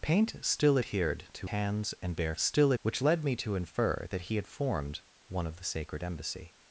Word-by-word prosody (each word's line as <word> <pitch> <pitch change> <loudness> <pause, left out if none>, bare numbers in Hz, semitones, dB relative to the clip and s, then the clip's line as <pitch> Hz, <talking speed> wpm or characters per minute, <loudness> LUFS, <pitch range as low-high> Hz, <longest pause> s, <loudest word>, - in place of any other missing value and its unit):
Paint 205 +8 +2
still 145 -2 +5
adhered 100 -9 0
to 95 - -8
hands 105 +2 -1
and 90 -1 -3
bare 80 -1 -1
still, 145 - +5
which 115 +4 -1
led 155 +2 +4
me 135 -4 +1
to 105 -3 -2
infer 90 -4 -1
that 90 - -4
he 110 +4 -2
had 105 - -2
formed 75 - -3 0.3
one 90 -2 -2
of 80 0 -7
the 90 - -14
sacred 80 0 -4
embassy. 85 -4 -6
100 Hz, 195 wpm, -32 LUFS, 85-135 Hz, 0.3 s, still